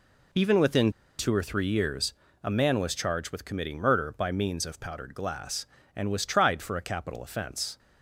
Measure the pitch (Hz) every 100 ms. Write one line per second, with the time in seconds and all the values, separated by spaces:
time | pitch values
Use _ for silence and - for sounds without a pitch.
0 | _ _ _ 185 196 202 143 139 113 -
1 | _ - - 107 90 104 92 107 85 65
2 | - _ _ _ - 104 143 123 87 -
3 | 95 85 82 92 - 98 78 73 113 110
4 | 76 - 92 92 101 87 80 80 87 78
5 | 67 69 92 73 50 - - _ _ -
6 | 101 101 - 202 165 85 - 90 - 92
7 | - 60 64 120 76 - - - _ _